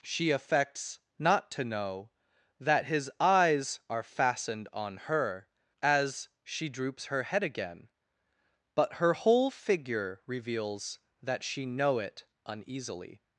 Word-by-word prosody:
She 165 -2 +1
affects 140 +1 0 0.2
not - - +4
to 140 - -3
know 100 -3 -5 0.5
that 150 +2 +4
his 150 -4 -1
eyes 170 -7 +5
are 115 0 -2
fastened 115 -2 -1
on 105 -2 -6
her 100 -9 -1 0.3
as 140 -2 +3 0.2
she 160 - -4
droops 130 0 -5
her 135 -2 -1
head 200 +8 0
again; 125 - -5 0.9
but - - +3
her 170 0 +4
whole 240 +8 +5
figure 120 - -2
reveals 115 -5 -5 0.2
that - - -3
she 135 -1 -4
know 135 +1 +2
it - - -8 0.2
uneasily. 110 -2 -9
130 Hz, 125 wpm, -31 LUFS, 110-150 Hz, 0.9 s, eyes